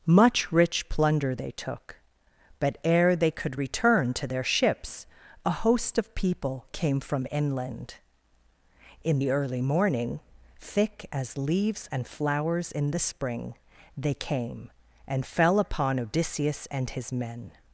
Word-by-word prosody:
Much 205 +9 +7
rich 170 +1 +4
plunder 150 -4 +2
they - - -7
took, - - -9 0.6
but 140 - +1
ere 170 +2 +6
they 165 -2 +3
could 140 -3 -6
return 140 - +3
to 140 +2 -3
their 130 0 -3
ships, - - +1 0.4
a - - +3
host 230 +1 +2
of 225 0 -4
people 135 - -2
came 140 -4 0
from 135 -2 -3
inland. 135 -5 -3 1.1
In 160 -3 +2
the 135 -1 +1
early 130 -2 -1
morning, 135 -5 +1 0.4
thick 210 -1 -1
as 135 -2 -5
leaves 190 +10 -1
and 125 -3 -4
flowers 150 +4 -1
in 145 -1 -1
the 175 - -1
spring 125 - -3 0.4
they 140 0 -1
came, 125 -5 -5 0.4
and 130 -1 -2
fell 175 +7 +4
upon 135 -8 -1
Odysseus 150 +3 -2
and 130 -4 -3
his 130 -1 -7
men. 120 -8 -6
145 Hz, 140 wpm, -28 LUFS, 130-170 Hz, 1.1 s, Much